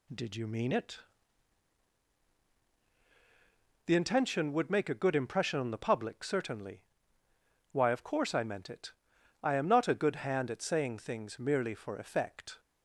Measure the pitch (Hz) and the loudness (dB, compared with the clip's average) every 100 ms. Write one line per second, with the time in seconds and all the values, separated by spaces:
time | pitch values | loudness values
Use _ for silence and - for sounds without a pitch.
0 | _ 117 117 104 113 113 123 214 - - | _ -8 -6 -4 -4 0 0 0 -2 -18
1 | - _ _ _ _ _ _ _ _ _ | -20 _ _ _ _ _ _ _ _ _
2 | _ _ _ _ _ _ _ _ _ _ | _ _ _ _ _ _ _ _ _ _
3 | _ _ _ _ _ _ _ _ - 170 | _ _ _ _ _ _ _ _ 2 4
4 | 170 254 254 185 151 147 160 196 185 127 | 6 2 2 0 0 0 2 0 0 2
5 | 185 151 127 190 - 147 123 110 - 175 | 2 2 0 0 0 0 -2 -2 0 2
6 | 110 - - 196 - 113 98 90 _ _ | 0 -8 -4 -4 -4 -8 -10 -14 _ _
7 | _ _ _ _ _ _ _ 139 123 123 | _ _ _ _ _ _ _ 2 2 2
8 | - 302 285 135 113 101 - - - _ | -2 -2 0 0 -2 -6 -10 -14 -16 _
9 | _ _ _ _ 151 139 156 240 233 135 | _ _ _ _ 0 0 4 4 4 2
10 | 156 147 139 135 123 113 - 165 135 110 | 2 0 -2 -2 -2 -6 -2 0 0 -4
11 | - 117 104 - 123 143 117 104 - 104 | -8 -8 -8 -6 0 0 0 -6 -8 -8
12 | - 156 123 - - - _ _ | -2 -2 -2 -8 -16 -18 _ _